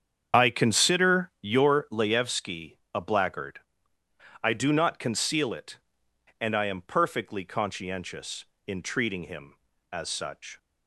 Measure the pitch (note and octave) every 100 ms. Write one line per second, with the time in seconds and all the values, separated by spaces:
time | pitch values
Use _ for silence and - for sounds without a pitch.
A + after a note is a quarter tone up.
0 | _ _ _ A#2 B2 - A#2+ G#2 - F3
1 | F#3 F#3 F3+ _ G2+ B2 C#3+ C#3+ - A2
2 | G#2+ A#2 B2 - - E2+ D#2 _ _ G#2
3 | F2 G#2 F2+ - C#2 - _ _ _ _
4 | _ _ - - A2+ A2+ C#3 D3+ E3 -
5 | B2+ G#2 - D#3 C3 D#2+ - - _ _
6 | _ _ _ _ A2 G#2+ G#2 F#2+ - E3+
7 | E3 B2+ G#2 G#2 F2+ - G2+ - F#2 F#2
8 | F2 C#2+ - - - _ - F#2+ - -
9 | A2+ F#2 D#2 D#2+ C#2+ _ _ _ _ F2
10 | D#2 - D2+ C#2+ - - _ _